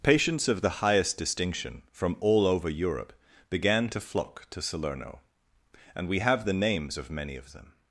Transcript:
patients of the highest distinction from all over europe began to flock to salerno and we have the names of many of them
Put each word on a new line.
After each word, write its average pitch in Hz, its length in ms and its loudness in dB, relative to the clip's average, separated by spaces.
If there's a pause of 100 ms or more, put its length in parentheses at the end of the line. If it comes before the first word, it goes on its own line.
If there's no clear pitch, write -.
patients 151 440 4
of 101 140 2
the 92 200 0
highest 104 360 4
distinction - 720 -4
from 90 300 -2
all 107 260 6
over 90 200 2
europe 80 460 -4 (380)
began 101 380 2
to 107 100 -6
flock - 500 -6
to - 100 -12
salerno 73 600 -6 (760)
and 90 140 -6
we 95 100 0
have 120 240 2
the 104 100 0
names 95 440 -2
of 71 140 -10
many 73 240 -8
of - 180 -16
them - 200 -20 (160)